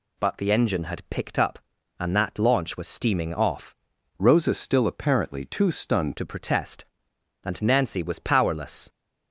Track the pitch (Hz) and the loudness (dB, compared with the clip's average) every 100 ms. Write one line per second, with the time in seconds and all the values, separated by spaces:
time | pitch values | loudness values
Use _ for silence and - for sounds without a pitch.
0 | _ _ 101 - 101 110 117 92 82 85 | _ _ -4 -2 0 2 2 0 -4 -8
1 | - - - - 110 - _ _ _ _ | -6 -6 -4 -2 -2 -4 _ _ _ _
2 | 87 98 107 - 113 113 82 - 85 - | 0 0 0 2 2 2 0 -6 -6 -2
3 | 117 92 82 82 107 71 - _ _ _ | 0 0 -2 0 0 -2 -12 _ _ _
4 | _ _ 101 165 165 101 - 135 107 - | _ _ 4 4 2 -2 0 2 2 0
5 | 147 127 82 69 69 - 196 - - 107 | 0 0 0 -6 -8 0 0 0 0 0
6 | 78 - 90 90 - 107 76 - - _ | 0 -4 -6 -6 -2 -2 -2 -10 -12 _
7 | _ _ _ _ 95 90 107 135 135 95 | _ _ _ _ -8 -2 2 2 0 -2
8 | 82 - - 135 107 78 69 - - _ | -4 -6 0 2 2 -2 -4 -6 -6 _
9 | _ _ _ | _ _ _